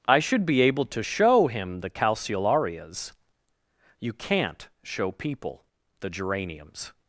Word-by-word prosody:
I -, -, +8 dB
should 210 Hz, -, +1 dB
be 145 Hz, -6 st, +4 dB
able 135 Hz, +2 st, +4 dB
to 115 Hz, -, -6 dB
show 225 Hz, -, +6 dB
him 95 Hz, -7 st, -7 dB
the 95 Hz, -, -7 dB
calceolarias; 105 Hz, -, -1 dB, 0.9 s
you 120 Hz, -2 st, -6 dB
can't 190 Hz, -, -2 dB
show 95 Hz, -, -3 dB
people 145 Hz, +3 st, -8 dB, 0.3 s
the 95 Hz, -, -6 dB
geraniums." 90 Hz, -4 st, -6 dB
110 Hz, 125 wpm, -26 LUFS, 95-150 Hz, 0.9 s, I